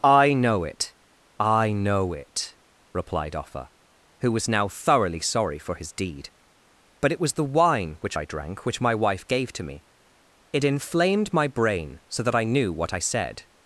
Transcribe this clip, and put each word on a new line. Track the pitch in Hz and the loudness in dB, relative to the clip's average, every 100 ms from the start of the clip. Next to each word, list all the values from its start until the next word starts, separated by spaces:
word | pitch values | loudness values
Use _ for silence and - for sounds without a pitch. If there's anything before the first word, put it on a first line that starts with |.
'I | 139 139 143 | 8 6 6
know | 135 123 104 | 4 2 2
it, | 80 - - _ _ _ _ - | -2 -6 -10 _ _ _ _ -2
I | 107 110 110 | 2 4 2
know | 104 101 98 92 | 0 0 0 0
it,' | 76 - - - - _ _ _ | -4 -8 -8 -8 -14 _ _ _
replied | 90 - 85 76 | -8 -4 -4 -4
Offa, | 78 - 67 64 _ _ _ _ _ | -8 -8 -14 -14 _ _ _ _ _
who | 123 | 0
was | 113 - | 0 0
now | 110 101 | 0 0
thoroughly | - - 139 95 82 | -2 2 4 2 -2
sorry | - 117 95 73 | -2 0 -2 -4
for | - | -8
his | 87 80 | -8 -8
deed; | - 95 71 - _ _ _ _ _ _ _ | -6 -6 -6 -16 _ _ _ _ _ _ _
'but | 143 | -2
it | 165 | 0
was | 156 | -2
the | - | -2
wine | 143 147 170 131 82 78 | 0 4 4 4 -2 -6
which | 101 | -6
I | 80 | -4
drank, | 76 80 73 95 | -6 -8 -8 -6
which | 123 - | -6 -2
my | 123 | 0
wife | 110 107 95 - | 2 0 -2 -2
gave | 127 123 | -2 -2
to | - | -8
me. | 80 71 _ _ _ _ _ _ _ | -10 -12 _ _ _ _ _ _ _
It | 147 | 0
inflamed | 139 139 - 165 180 202 214 | 0 0 -2 0 2 2 0
my | 160 147 | 0 0
brain | 120 113 95 73 67 _ | 0 0 0 -6 -14 _
so | - | -4
that | 120 | 0
I | 120 | 0
knew | 113 135 107 | 2 0 0
what | 78 85 | -2 -4
I | 92 | -4
said. | - 117 71 55 - _ | -4 -4 -4 -8 -20 _